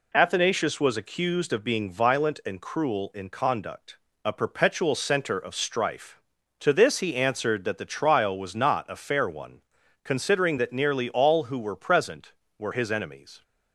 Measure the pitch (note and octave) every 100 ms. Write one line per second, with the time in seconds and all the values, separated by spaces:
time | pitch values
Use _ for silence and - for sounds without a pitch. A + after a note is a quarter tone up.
0 | _ C#3+ F3 F#3 F3+ F3+ D#3 - C#3+ A2
1 | - - F3 F3 E3+ A2+ A#2 A2 G2+ F2
2 | A#2 C#3 D3+ D3 G#2+ F#2 - D#3+ D3 G2+
3 | G2 G#2 F#2+ - C3 A#2+ E2+ C2 - -
4 | _ _ - - A2+ - F#3 - E3+ B2+
5 | - C#3+ - G2 F2+ - - A#2+ G2 C2+
6 | - - _ _ _ _ D3 C#3+ B3+ -
7 | F#3 B2+ C3+ - A#2+ G#2+ G2 F#2 G2 -
8 | D3 C#3+ G#2 F#2+ F#2+ A2 C#3 F#2 - F#2
9 | - C#3+ A2 D2+ B1+ C#2 _ _ _ _
10 | - C3+ - G3 F3+ D3 - B2+ D3 C#3
11 | B2 A#2+ C#3+ E3 B2 C3 G#2 F#2+ - F3
12 | B2 D#2 - _ _ _ G#2 A#2+ A2 G#2+
13 | E2 C#2 C#2+ - _ _ _